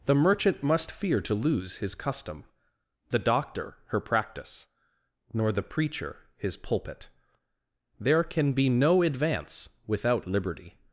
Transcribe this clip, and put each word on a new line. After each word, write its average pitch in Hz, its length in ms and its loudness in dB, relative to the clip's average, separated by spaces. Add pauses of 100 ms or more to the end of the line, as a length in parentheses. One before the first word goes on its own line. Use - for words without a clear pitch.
The 143 100 4
merchant 175 480 4
must 156 280 0
fear 143 300 0
to - 120 -2
lose 107 440 0
his 98 180 -4
custom, - 500 -8 (640)
the 120 100 0
doctor 117 580 -2 (100)
her 107 120 0
practice, - 680 -4 (680)
nor 110 180 2
the 101 100 0
preacher 147 560 -4 (180)
his - 220 -4
pulpit. - 520 -6 (920)
There 151 240 2
can 143 300 0
be 135 140 4
no 143 360 4
advance 143 800 -2
without 110 400 0
liberty. 92 540 -4 (140)